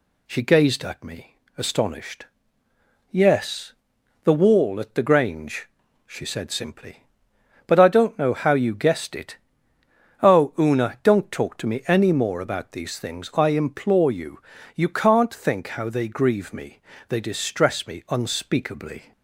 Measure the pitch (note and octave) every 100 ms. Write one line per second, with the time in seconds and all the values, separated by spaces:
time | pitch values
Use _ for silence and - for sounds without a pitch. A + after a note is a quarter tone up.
0 | _ _ _ - A#2+ D#3+ D3 B2 F#2 -
1 | E2+ D#2+ - _ _ - G2+ - G#2 C#2+
2 | - - - _ _ _ _ _ _ _
3 | _ F#3 G3 D3 - - - _ _ _
4 | _ _ - D3+ G3+ G#3 A#2 G2 G#2+ -
5 | A#2+ D3 A#2 D#2+ D2+ - - _ _ _
6 | _ - - A2 E2+ - A#2 - F2+ -
7 | _ _ _ _ _ _ - E3+ F#3 A3+
8 | A3+ - C3+ A#2 D#3 C#3+ A#2+ G#2 D3+ D#3+
9 | - - - - _ _ _ _ _ _
10 | _ _ G3+ F3+ C#3+ - D#3 C#3 A#2 -
11 | - G#3 - - A2 - A#2 A#2 - F#3
12 | G3 D3+ A2 F2+ G2 F#2+ - F#2+ E2 -
13 | F#2 E2+ - - D#3 D3+ D3 - - F#3+
14 | D#3 F#2+ D2+ C#2+ _ - - - E3+ -
15 | A3 A3+ A#3 - - G#2 - - A2+ A#2+
16 | A#2 A2 C3 G#2+ F2+ - C#2+ _ _ -
17 | _ A#2+ A2 G2 - - D#3 - - E2+
18 | _ C3 A2+ - - C#3 - D2 D#2 C#2+
19 | _ _